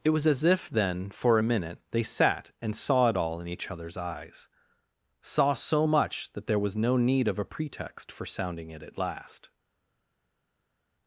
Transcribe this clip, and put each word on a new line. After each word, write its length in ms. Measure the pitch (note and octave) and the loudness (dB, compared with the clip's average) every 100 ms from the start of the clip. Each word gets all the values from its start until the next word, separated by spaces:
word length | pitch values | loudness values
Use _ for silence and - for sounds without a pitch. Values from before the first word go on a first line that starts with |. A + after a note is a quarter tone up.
It 60 | D#3 | 2
was 160 | D#3 | 4
as 180 | D3+ C3 | 2 4
if 260 | D#3+ F3+ - | 4 2 2
then 420 | A#2 F#2+ F2+ F#2+ | 0 0 -2 -6
for 260 | - B2 A2+ | 0 4 4
a 60 | |
minute 360 | A2+ A2+ E2 - _ | 4 0 -2 -8 _
they 120 | A#2 | -2
sat 500 | A#2 - D3 D#2 - _ | -2 2 2 2 -10 _
and 120 | A2+ | -6
saw 340 | G#2+ - C3 A#2+ | -4 2 4 4
it 80 | F#2 | 4
all 200 | E2 E2+ | 0 -2
in 100 | F2 | -6
each 220 | F2 - | -8 -8
other's 280 | E2 E2 F2 | -8 -8 -6
eyes, 500 | F2 D2+ D#2+ - - _ _ _ _ _ _ _ | -6 -8 -12 -18 -20 _ _ _ _ _ _ _
saw 320 | - - C#3 | -6 0 2
so 340 | C3 - D3+ | 0 0 2
much 480 | D#3 D#3 G2 - - | 4 2 2 -4 -10
that 120 | - - | -10 -2
there 120 | G#2 | 0
was 180 | G2+ G#2 | 0 0
no 200 | A#2 B2+ | 2 2
need 300 | B2 C3+ A2 | 2 2 0
of 120 | G2 | -2
a 60 | |
pretext 680 | G2 - D#3 - - - - | -6 -6 -8 -6 -12 -12 -20
for 140 | - F#2+ | -12 -8
sounding 440 | - F#2 E2 E2 | -4 -4 -4 -10
it 120 | D#2+ | -12
at 160 | E2+ - | -12 -4
last. 520 | F2+ D#2+ - - - _ _ _ _ _ _ _ _ _ _ _ _ _ _ _ | -4 -4 -14 -20 -20 _ _ _ _ _ _ _ _ _ _ _ _ _ _ _